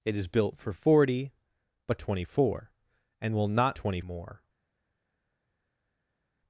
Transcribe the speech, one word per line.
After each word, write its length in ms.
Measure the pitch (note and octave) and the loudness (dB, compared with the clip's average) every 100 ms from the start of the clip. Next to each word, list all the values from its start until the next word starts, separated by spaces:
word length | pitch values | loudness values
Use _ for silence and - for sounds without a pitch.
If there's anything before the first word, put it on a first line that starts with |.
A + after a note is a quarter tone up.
It 140 | - G#2 | -2 -4
is 100 | F#2 | 0
built 300 | A#2 G2+ - | 0 0 -4
for 160 | - | -10
forty, 600 | F#2+ D#3 D#3 C#3 B2 C3+ _ _ _ _ _ - | -2 4 6 4 0 -6 _ _ _ _ _ -6
but 140 | |
twenty 280 | A#2+ - F#2+ | -6 -2 -4
four, 500 | F2 - B2 F2 - _ _ _ _ _ | -2 0 0 0 -10 _ _ _ _ _
and 120 | A2+ | -2
will 140 | A2 G#2 | 0 0
not 300 | G#2+ C3 | 2 0
twenty 280 | - G#2+ F#2 | 0 -4 -4
more. 420 | F2+ F2 F2 - _ _ _ _ _ _ _ _ _ _ _ _ _ _ _ _ _ _ _ _ | -6 -10 -12 -18 _ _ _ _ _ _ _ _ _ _ _ _ _ _ _ _ _ _ _ _